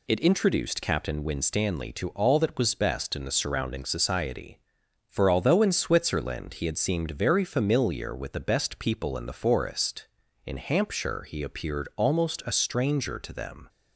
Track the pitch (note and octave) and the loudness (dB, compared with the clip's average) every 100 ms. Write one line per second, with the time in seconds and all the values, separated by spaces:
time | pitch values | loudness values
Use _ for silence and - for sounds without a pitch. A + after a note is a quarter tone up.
0 | - A2+ E3 G3 G3+ F#2+ A1+ - - D2+ | -2 2 4 4 4 2 0 -4 -2 0
1 | - D2+ D2+ C#2+ - G#2 G#2+ D#2+ A1+ - | 0 -2 -2 -2 0 0 0 -2 -6 -6
2 | F2+ - G#2+ D3 D#3 - A2+ - G2+ - | -6 0 2 4 2 0 -2 2 0 0
3 | - - C2+ - - C#2 C2 C2+ C2+ E2+ | -4 -4 -2 -2 0 -2 -2 -6 -6 -2
4 | - F#2 D2 B1 - - _ _ _ _ | 0 0 -2 -6 -12 -20 _ _ _ _
5 | _ - F#2+ F2+ A2 F3+ G#3+ F3 - E3+ | _ 2 6 6 6 6 6 2 4 4
6 | - E2 A#1+ A#1+ G1+ - E2 D#2 - F2 | 4 -2 -2 -6 -8 -4 -4 -2 -2 0
7 | D#2+ C#2+ A2 F#3 F#3 C3 G2+ B2 A2+ B1+ | -2 0 2 2 0 0 4 4 4 0
8 | A1+ B1+ C2+ - C#2+ B2+ - - - A2 | -6 -6 -6 -4 0 -2 -2 -4 -2 -2
9 | D#2 B1+ A#1+ - A2+ A2 A#1+ - - - | -2 -4 -6 -2 2 2 0 -4 -4 -6
10 | - _ _ _ - C#2 - E3 G#3 - | -18 _ _ _ -8 -8 -2 0 0 -4
11 | - G#1 - D2+ C#2+ - D#2+ D2 C#2+ - | -4 -6 -8 -6 -6 -4 -4 -4 -4 0
12 | A#2 E3 E3 - - - - B2 C3+ D3 | 2 2 0 -4 -4 -2 -2 0 0 0
13 | - A2+ - - A1 D2 C#2 _ _ | -2 -8 -8 -10 -10 -12 -20 _ _